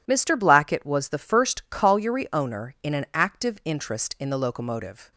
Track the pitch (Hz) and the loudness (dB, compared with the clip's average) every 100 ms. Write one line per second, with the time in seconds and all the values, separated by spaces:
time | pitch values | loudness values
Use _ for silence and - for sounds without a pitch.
0 | - 262 - 302 190 143 147 170 143 143 | 0 -2 0 2 8 6 6 -4 -2 -2
1 | 139 151 - 220 254 - _ - 196 202 | -2 -8 0 2 2 -4 _ 0 2 2
2 | 214 262 - 156 131 104 120 - 147 147 | 0 -4 -4 -4 -4 -6 -10 -8 -4 -4
3 | - 160 185 _ 240 208 156 147 - 110 | -4 -2 -2 _ -6 -4 -6 -6 -4 -6
4 | - - 139 135 127 - 120 117 92 95 | -6 -8 -4 -2 -2 -4 -6 -6 -8 -16
5 | - | -20